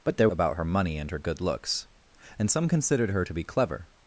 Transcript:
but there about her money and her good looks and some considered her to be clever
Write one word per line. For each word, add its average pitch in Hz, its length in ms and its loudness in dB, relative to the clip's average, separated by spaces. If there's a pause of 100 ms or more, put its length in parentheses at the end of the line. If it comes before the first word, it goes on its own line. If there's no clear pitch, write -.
but - 140 -2
there 110 140 6
about 82 260 2
her 82 80 -2
money 85 320 0
and 73 140 -6
her 78 80 -6
good 80 220 -4
looks - 460 -4 (520)
and 107 120 2
some 165 180 0
considered 139 420 2
her 95 140 2
to 80 100 -4
be 82 100 -2
clever - 440 -2 (180)